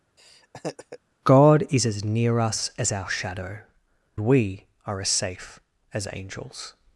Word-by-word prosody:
God 145 +3 +7
is 125 -3 +2
as 105 -2 -4
near 115 +2 -1
us 110 -2 -1
as - - 0
our - - -7
shadow, 95 +4 -7 0.6
we 105 -5 0 0.2
are 105 -2 -7
as 95 - -2
safe 90 -3 -3 0.3
as 105 -2 -7
angels. 95 -1 -13
110 Hz, 120 wpm, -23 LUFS, 100-120 Hz, 0.6 s, God